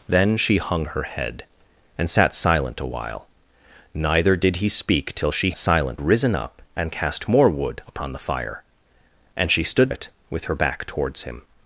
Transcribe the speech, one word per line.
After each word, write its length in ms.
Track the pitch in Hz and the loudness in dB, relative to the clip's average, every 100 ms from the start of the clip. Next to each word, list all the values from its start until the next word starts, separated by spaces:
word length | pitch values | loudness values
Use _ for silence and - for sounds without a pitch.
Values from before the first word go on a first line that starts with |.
| - | 2
Then 280 | 90 101 | 4 4
she 220 | 110 - 98 | 2 2 2
hung 280 | - 85 | 2 -2
her 180 | 76 - | -2 -6
head, 420 | - - 60 60 - _ _ _ _ - | -6 -6 -8 -8 -18 _ _ _ _ -6
and 120 | 85 | 0
sat 240 | - 92 | 2 4
silent 460 | - 85 80 65 62 | 4 2 2 0 -6
a 60 | |
while, 420 | 67 60 57 52 - _ _ _ _ - _ | -8 -6 -8 -12 -16 _ _ _ _ -20 _
neither 420 | 78 76 80 87 | -4 2 4 4
did 200 | 92 92 90 | 4 2 2
he 100 | 104 | 0
speak 440 | - - 80 - | -2 0 0 0
till 180 | - 76 | -2 -2
she 200 | - 92 - | 0 0 2
silent 460 | - 82 67 62 | 2 2 0 -2
risen 340 | 71 110 131 | 2 2 2
up 280 | 85 53 - - - | 0 -4 -12 -12 -6
and 140 | 80 | -6
cast 380 | - 76 - - | -4 -4 -4 2
more 220 | 123 131 | 4 4
wood 320 | 71 67 60 - | 2 -4 -6 -14
upon 260 | - 71 | -8 -8
the 60 | 65 | -6
fire; 460 | - 64 55 - _ _ _ _ _ _ _ - | -6 -4 -6 -10 _ _ _ _ _ _ _ -6
and 160 | 87 | -2
she 100 | - | 0
stood 280 | - - 131 | 2 2 2
it 200 | - - _ _ | 0 -12 _ _
with 160 | 82 - | -8 -6
her 100 | |
back 320 | 76 69 - - | -2 -2 -2 -8
towards 380 | - 69 - | -4 -4 -4
him. 180 | - 60 _ _ | -8 -12 _ _